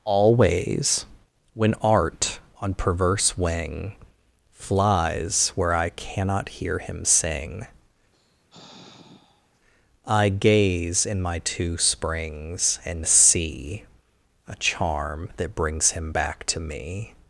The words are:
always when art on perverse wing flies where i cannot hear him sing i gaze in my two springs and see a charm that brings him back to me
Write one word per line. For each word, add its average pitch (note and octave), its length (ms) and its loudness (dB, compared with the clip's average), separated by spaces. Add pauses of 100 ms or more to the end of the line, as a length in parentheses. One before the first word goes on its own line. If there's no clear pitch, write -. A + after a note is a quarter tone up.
always G2+ 1000 4 (480)
when A2 220 2
art - 640 0 (200)
on G2 140 -4
perverse F#2 640 0
wing E2+ 560 -4 (600)
flies F#2+ 1000 0
where F2 220 2
i E2+ 140 0
cannot - 600 -4
hear E2+ 300 -6
him E2 260 -10
sing D#2 600 0 (2500)
i G#2 240 4
gaze G2 760 2
in G2+ 160 -4
my E2+ 180 -2
two E2+ 380 -4
springs D#2+ 1040 -2
and E2 240 -6
see - 800 2 (640)
a - 60 -12
charm D2+ 840 -4
that E2+ 180 -6
brings D#2+ 360 0
him D#2+ 200 -8
back D2+ 360 -4
to - 120 -4
me E2 560 -10 (140)